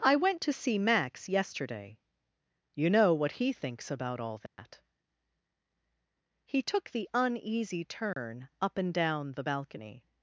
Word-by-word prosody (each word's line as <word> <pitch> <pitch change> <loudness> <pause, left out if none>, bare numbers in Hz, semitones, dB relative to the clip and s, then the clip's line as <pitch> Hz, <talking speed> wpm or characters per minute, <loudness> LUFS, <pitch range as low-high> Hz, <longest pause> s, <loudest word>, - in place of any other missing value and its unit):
"I 270 +2 +8
went 370 +3 +3
to 295 - +1
see 245 -6 0
Max 200 - +2
yesterday. 120 - -2 0.7
You 155 +3 +2
know 210 -3 +8
what 150 -2 +1
he 255 +2 0
thinks 130 - -8
about 125 -3 -4
all 115 -2 -5
that." - - -19 1.6
He 270 -1 +1
took 400 +8 -1
the 225 -6 -4
uneasy 225 -7 0
turn 130 - -6
up 195 +1 -1
and 185 -2 0
down 155 -5 0
the 140 - -6
balcony. 135 -5 -6
175 Hz, 140 wpm, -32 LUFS, -, 1.6 s, I